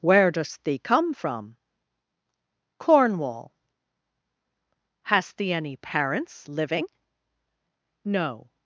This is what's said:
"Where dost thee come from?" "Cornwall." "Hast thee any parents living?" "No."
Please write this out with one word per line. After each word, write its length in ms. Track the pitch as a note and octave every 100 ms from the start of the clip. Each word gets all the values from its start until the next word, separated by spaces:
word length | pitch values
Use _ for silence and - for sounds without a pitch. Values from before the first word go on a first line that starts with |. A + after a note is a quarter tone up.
"Where 280 | D#3+ G3 F#3
dost 340 | D#3+ D3 -
thee 120 | - C#3
come 360 | - B3+ E4+
from?" 440 | C#4+ D#3 A#2 G#2+ A#2 _ _ _ _ _ _ _ _ _ _ _ _
"Cornwall." 760 | - D4 A#3+ F#3 C#3 A#2 - _ _ _ _ _ _ _ _ _ _ _ _ _ _ _
"Hast 340 | - G3+ - -
thee 140 | G3
any 240 | E3+ D3+ C3+
parents 720 | - D#3 C#3 E3 E4+ - -
living?" 380 | D3 D#3 D#3+ F4 _ _ _ _ _ _ _ _ _ _ _
"No." 460 | G3+ G3 D#3 A2+ - _